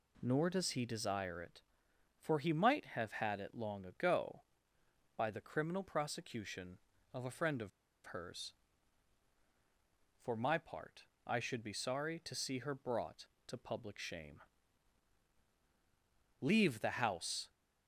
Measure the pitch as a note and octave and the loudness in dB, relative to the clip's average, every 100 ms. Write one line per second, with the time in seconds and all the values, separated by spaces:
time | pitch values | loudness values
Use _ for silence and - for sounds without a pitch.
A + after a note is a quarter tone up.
0 | _ - A#2+ C3+ F3 F#3 F3 C3 A#2+ A2+ | _ -6 2 4 4 2 2 0 -2 0
1 | G#2+ G2 F#2 F2 E2+ - _ _ _ _ | 2 2 0 -4 -8 -14 _ _ _ _
2 | _ _ - D#3 D#3+ D#3 A3 D4 - - | _ _ 2 2 4 6 6 6 -2 -4
3 | A2+ - G#2+ G2+ G2 - G#2+ G2+ F#2 - | -4 0 0 0 -4 -4 -4 -4 -8 0
4 | F3+ C3+ A1+ - _ _ _ _ _ _ | 4 4 2 -10 _ _ _ _ _ _
5 | _ - A2 G#2 - D3+ D#3 F#3 F#3+ D#3+ | _ -2 -2 -2 -2 0 0 -2 0 -2
6 | D3+ - - A#2 G2 - F2+ F2+ _ _ | 0 -6 -6 -8 -6 -8 -10 -14 _ _
7 | _ C3 B2 - E3 C3+ G2+ _ _ _ | _ -8 -6 -2 0 0 -4 _ _ _
8 | - F#2 F2 - - _ _ _ _ _ | -10 -8 -8 -10 -12 _ _ _ _ _
9 | _ _ _ _ _ _ _ _ _ _ | _ _ _ _ _ _ _ _ _ _
10 | _ _ - A2+ B2+ D#3+ - D#2+ - - | _ _ -4 0 2 0 -2 -10 -10 -16
11 | - _ - A#2+ - B2 A2 G2+ - C3 | -20 _ -2 -2 0 -4 -4 -4 -2 0
12 | D3+ E3 - - - C3 C#3 C3+ B2+ A2+ | -2 -6 -6 -6 -2 -2 -2 -4 0 0
13 | D#2+ - - _ - B2 - A2 G#2+ - | 0 -8 -20 _ -12 -12 -4 -4 -4 -8
14 | - F2 D2+ C#2+ - _ _ _ _ _ | -6 -6 -10 -16 -20 _ _ _ _ _
15 | _ _ _ _ _ _ _ _ _ _ | _ _ _ _ _ _ _ _ _ _
16 | _ _ _ _ B2+ A3 F#3 A2 A2 A#2+ | _ _ _ _ 4 8 6 4 0 2
17 | A#2 F2 - - - _ _ _ | 2 2 -2 -4 -6 _ _ _